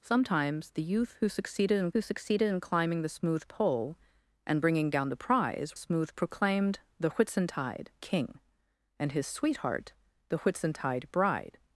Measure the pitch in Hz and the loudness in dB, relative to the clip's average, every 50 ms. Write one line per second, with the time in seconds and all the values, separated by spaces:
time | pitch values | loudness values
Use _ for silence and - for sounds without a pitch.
0 | _ - 233 247 262 - 185 156 143 143 151 156 160 - _ - 160 165 196 220 | _ 2 2 2 4 4 2 2 2 2 0 -4 -6 -6 _ -6 -2 0 0 0
1 | 240 - - - 226 202 - - - - - - 196 190 208 196 185 175 - 226 | 0 -2 -2 -2 -2 0 0 -2 -6 -6 -2 0 2 2 2 2 2 2 0 0
2 | 202 - 202 - - - 214 202 226 208 190 180 - - 180 170 165 165 170 165 | -2 -2 -8 -8 -2 -2 0 2 2 2 0 -2 -2 0 0 2 2 2 0 0
3 | 156 156 - - - 165 160 156 - _ - - 220 180 131 117 110 139 170 _ | -2 -4 -4 -2 0 0 0 0 -2 _ -4 0 2 2 2 2 -2 -4 -8 _
4 | _ _ _ _ _ _ _ _ _ - 151 151 143 165 165 160 151 151 143 139 | _ _ _ _ _ _ _ _ _ 0 0 4 4 4 4 4 2 2 2 0
5 | 135 139 135 - - - 247 254 175 117 - - 147 151 - - - - 170 165 | 0 0 -4 -6 0 2 2 2 4 0 -2 -4 -6 -8 -8 -14 -4 -2 0 0
6 | 160 - - - 175 - - - 208 196 196 196 196 196 196 - _ _ _ _ | 0 -2 -2 -4 -4 -4 0 0 0 2 2 2 2 0 -2 -4 _ _ _ _
7 | 165 160 - - 226 - - 202 180 165 - 156 135 123 - - - - _ _ | -2 -2 2 2 0 2 2 0 0 0 -2 -4 -4 -4 -4 -8 -12 -14 _ _
8 | - - - 175 123 - - - _ _ _ _ _ _ _ _ _ _ _ _ | -6 -2 -2 -2 -2 -2 -8 -18 _ _ _ _ _ _ _ _ _ _ _ _
9 | 147 139 139 156 135 - - - - 311 285 - - 127 - - - - _ _ | -6 -2 -2 -2 -4 -4 -6 -2 -2 -2 -2 -2 -2 -2 -4 -4 -6 -10 _ _
10 | _ _ _ _ _ _ 165 160 - 196 180 - - 160 151 - - 135 127 127 | _ _ _ _ _ _ -4 0 0 0 0 2 -2 -4 -2 -2 -2 -2 -2 -2
11 | - - - 175 196 202 147 85 50 50 - - _ _ _ | -6 -2 0 2 2 2 2 -2 -4 -10 -18 -20 _ _ _